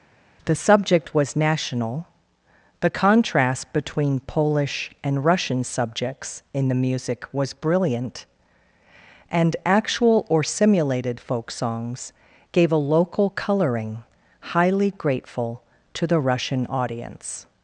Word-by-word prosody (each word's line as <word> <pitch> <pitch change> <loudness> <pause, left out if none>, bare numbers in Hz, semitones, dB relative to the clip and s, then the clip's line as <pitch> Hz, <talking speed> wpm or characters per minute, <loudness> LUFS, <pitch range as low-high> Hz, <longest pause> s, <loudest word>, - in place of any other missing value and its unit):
The 160 - +3
subject 190 -1 +4
was 145 -1 +1
national, 155 -2 -1 0.7
the 175 - +2
contrast 180 - +3
between 145 -3 -1
Polish 150 -1 -1
and 140 +1 -1
Russian 150 -8 +2
subjects 125 +1 -5
in 135 -1 0
the 130 - +1
music 130 -1 -2
was 135 -1 -2
brilliant, 155 - -1 1.0
and 165 -1 +2
actual 220 +3 +4
or 160 -2 +3
simulated 140 - +2
folk 120 -3 -5
songs 120 +1 -6 0.4
gave 170 -2 +4
a 160 - +4
local 170 +7 +2
coloring 120 - -1 0.4
highly 190 +3 +2
grateful 125 -5 -4 0.3
to 170 - -2
the 170 -1 +3
Russian 130 -1 -1
audience. 120 -3 -6
145 Hz, 110 wpm, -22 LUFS, 125-170 Hz, 1.0 s, subject